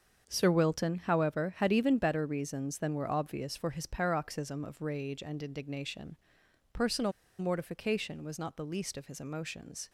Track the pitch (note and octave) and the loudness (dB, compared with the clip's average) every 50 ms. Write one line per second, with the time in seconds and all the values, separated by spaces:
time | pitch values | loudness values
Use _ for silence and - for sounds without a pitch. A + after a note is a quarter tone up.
0 | _ _ _ _ _ _ - - - F3+ E3+ E3 D#3+ D#3+ D#3 - F3 E3 F3 F3+ | _ _ _ _ _ _ 0 6 6 8 8 8 6 6 4 2 0 0 0 0
1 | - - F3 D#3+ D#3 D3+ - D3+ D#3 F#3 F#3 - G3+ G3 G#3 A3+ A#3 C#4 C4+ A#3 | 2 2 4 4 4 2 2 0 -2 -2 0 0 4 6 6 6 6 6 4 6
2 | - D#3+ D3+ D#3 D#3 D3 D3+ C#3+ C#3+ C#3+ - C3+ C3+ C#3 C#3+ - - D3+ D3+ D3 | 4 2 2 2 0 0 0 -2 -2 -2 -2 -4 -2 -4 -2 -2 0 0 0 0
3 | C#3 - C#3+ D3+ D3+ - - C#3+ C3 C#3+ - - - E3 C3+ E3 - - - - | 0 0 0 0 0 -2 -4 -6 -4 -6 -6 -4 -4 -4 -2 -4 -6 -6 -2 0
4 | F3+ F3+ E3+ D#3 D3+ - - D#3+ D3 C#3 C#3 C#3+ D3 - C#3 - D#3 D3+ D3 C#3+ | 2 2 2 2 0 -2 -4 -6 -4 -4 -4 -6 -6 -6 -6 -4 -4 -2 -2 -2
5 | C#3 C#3 C#3 C#3 - D3 D3+ D3 D3 C#3+ C#3 D3+ C#3 C#3+ C#3+ C#3 C#3+ - - - | -2 -4 -6 -6 -6 -6 -6 -6 -6 -6 -6 -8 -6 -6 -6 -4 -4 -6 -8 -8
6 | - - D#3+ _ _ _ _ _ _ _ _ _ _ _ _ - A#3 A#3 - - | -12 -12 -14 _ _ _ _ _ _ _ _ _ _ _ _ 0 2 2 2 2
7 | A#3+ G3+ - _ _ _ _ - F#3 F3+ F3+ E3+ E3 - E3+ - - A3 G#3+ G#3 | 2 0 0 _ _ _ _ -2 0 0 0 0 -2 -8 -12 -4 0 0 0 0
8 | - - D#3+ D#3 D3+ D#3 D3+ E3+ E3+ D#3+ - - D#3 D3+ E3 G3 G3 - - C#3 | 0 -4 -8 -10 -8 -8 -6 -6 -6 -6 -6 -6 -6 -4 -4 -4 -4 -4 -6 -8
9 | C#3 - C3+ - C#3+ C#3 D3+ D#3 E3 - - - - - - - - - | -10 -12 -12 -10 -8 -6 -6 -6 -6 -6 -8 -10 -12 -12 -10 -10 -10 -10